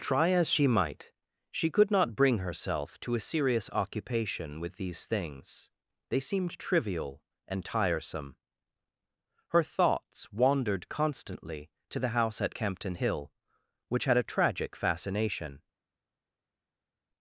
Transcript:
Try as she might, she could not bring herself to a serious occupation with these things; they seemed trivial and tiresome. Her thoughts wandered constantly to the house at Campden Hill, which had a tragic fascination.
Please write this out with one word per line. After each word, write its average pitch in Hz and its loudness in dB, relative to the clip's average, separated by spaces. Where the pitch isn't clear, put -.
Try 151 2
as 180 4
she 143 4
might, 92 2
she - 0
could 202 4
not 170 2
bring 131 4
herself 85 -4
to 120 -2
a 117 0
serious 127 0
occupation 101 -4
with 87 -6
these 90 -6
things; 78 -6
they 131 0
seemed 185 -4
trivial 85 -2
and 95 -4
tiresome. 80 -2
Her 170 4
thoughts - 0
wandered 113 2
constantly 82 -4
to - -4
the 120 0
house 113 0
at 98 -2
Campden 98 -2
Hill, 87 -2
which 120 0
had 123 4
a 123 4
tragic 117 0
fascination. 92 -2